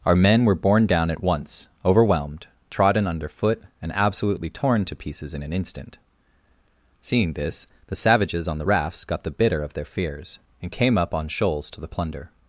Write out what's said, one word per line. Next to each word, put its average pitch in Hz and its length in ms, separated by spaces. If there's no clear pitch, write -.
Our 87 100
men 104 300
were 101 100
borne 104 320
down 85 240
at - 100
once, 82 460
overwhelmed, 90 640
trodden 101 360
under 82 240
foot, 110 320
and 85 120
absolutely 101 560
torn 113 360
to - 100
pieces 76 380
in 71 100
an 76 100
instant. 87 460
Seeing 101 320
this, 76 340
the - 80
savages 98 520
on 78 100
the 76 80
rafts 87 400
got - 200
the 80 80
bitter 90 300
of 73 120
their 73 120
fears, 78 540
and 87 100
came 123 260
up 85 160
on 80 140
shoals 78 440
to - 100
the 78 60
plunder. 78 440